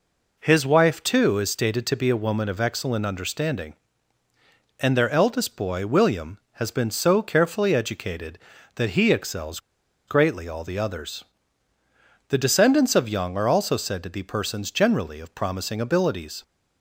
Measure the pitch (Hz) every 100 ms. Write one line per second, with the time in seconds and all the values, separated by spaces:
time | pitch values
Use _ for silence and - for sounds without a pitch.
0 | _ _ _ _ - 156 135 156 165 156
1 | - 254 208 101 101 - 113 113 113 123
2 | 127 117 110 107 104 95 117 - 139 113
3 | 104 92 90 - 156 120 78 - _ _
4 | _ _ _ _ _ _ _ _ 131 127
5 | 117 147 226 247 - - 95 90 104 151
6 | 226 95 78 101 _ - 113 - 113 -
7 | 175 196 214 156 170 - 202 135 113 110
8 | 101 85 80 80 - - - - 113 123
9 | 226 120 - 92 78 87 _ _ _ _
10 | _ 143 156 95 85 80 82 95 107 85
11 | 73 - - _ _ _ _ _ _ _
12 | _ _ _ 135 131 - 233 285 254 190
13 | 113 104 90 95 110 180 196 127 - 92
14 | 90 101 90 110 98 104 101 - 214 185
15 | 80 76 82 - 98 92 - 110 120 175
16 | 180 95 76 - _ _ _ _